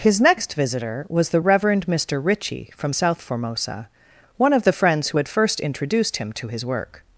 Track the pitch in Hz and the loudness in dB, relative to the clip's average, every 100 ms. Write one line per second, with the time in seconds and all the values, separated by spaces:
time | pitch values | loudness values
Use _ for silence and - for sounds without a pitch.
0 | 214 196 285 294 - 151 135 127 113 120 | 4 4 4 4 -2 -2 -2 -2 -6 -8
1 | 151 170 165 165 175 196 208 202 175 165 | -2 0 2 2 4 4 4 0 0 -2
2 | - 143 156 208 - 123 117 - 147 139 | -2 -2 0 -2 -4 -10 -12 -8 -6 0
3 | 175 170 - 120 117 113 - 98 113 _ | 0 -2 -6 -6 -4 -6 -8 -8 -12 _
4 | _ - _ - 269 277 208 - 185 156 | _ -20 _ 0 2 4 2 4 2 2
5 | - 151 135 - 220 - 147 135 143 226 | 0 -2 0 0 0 0 -6 -4 -2 0
6 | 214 - 107 - 113 113 120 123 - - | 0 -4 -8 -8 -8 -8 -4 -6 -6 -14
7 | _ | _